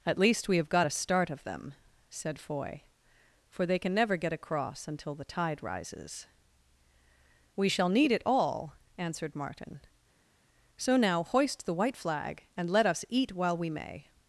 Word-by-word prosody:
"At 165 -1 +1
least 210 +3 +5
we 185 - +5
have 165 -3 0
got 175 -3 +5
a 150 - -1
start 180 +4 +2
of 140 -3 -9
them," 140 - -10 0.4
said 155 -3 -6
Foy, 145 -2 -7 0.7
"for 180 - -2
they 185 0 +2
can 185 +1 -2
never 220 -1 +4
get 170 -1 -2
across 155 -2 -5
until 150 -1 -7
the 140 -1 -11
tide 165 -3 -3
rises." 90 -2 -9 1.3
"We 195 0 +3
shall 185 -1 +3
need 250 +8 +5
it 220 - +3
all," 235 - +1 0.2
answered 165 -3 -5
Martin; 145 -2 -10 1.0
"so 255 - +3
now 190 -9 +4
hoist 265 - +1
the 180 - -1
white 215 +9 0
flag 160 -4 -5
and 175 -1 -3
let 215 +4 +6
us 170 -5 +1
eat 255 -1 +1
while 180 -2 0
we 170 -1 -3
may." 155 - -10
175 Hz, 170 wpm, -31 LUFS, 155-200 Hz, 1.3 s, let